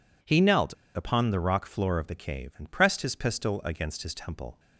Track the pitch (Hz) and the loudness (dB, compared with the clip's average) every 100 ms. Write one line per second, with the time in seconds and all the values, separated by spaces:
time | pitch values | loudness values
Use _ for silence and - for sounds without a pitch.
0 | _ _ - 156 196 185 80 - _ - | _ _ 2 6 6 6 2 -6 _ -8
1 | - 120 120 98 87 95 - - 95 85 | 0 2 2 2 2 0 -2 -2 0 0
2 | 76 85 - 69 65 - - - 190 - | -2 -8 -8 -8 -10 -14 -14 2 2 2
3 | 135 - 123 - 110 101 80 80 78 - | -6 -4 -4 -2 -4 -4 -6 -6 -6 -6
4 | 82 - - 80 62 - _ | -10 -10 -10 -10 -12 -16 _